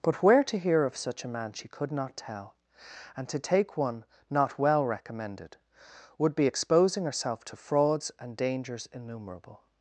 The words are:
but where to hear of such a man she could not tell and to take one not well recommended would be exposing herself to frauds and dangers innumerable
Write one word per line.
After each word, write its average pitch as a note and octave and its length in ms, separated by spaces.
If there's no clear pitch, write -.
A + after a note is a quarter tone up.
but - 220
where A#3+ 200
to A3 140
hear E3 260
of B2+ 140
such - 260
a C3 40
man A#2 260
she - 140
could C#3+ 240
not C3+ 260
tell G2+ 380
and C3 140
to D3 100
take F#3+ 380
one A#2+ 280
not C#3+ 280
well D3 280
recommended G#2 720
would D3+ 160
be D3 120
exposing F3+ 600
herself B2+ 400
to - 120
frauds D3 640
and A#2+ 180
dangers B2+ 560
innumerable A2+ 680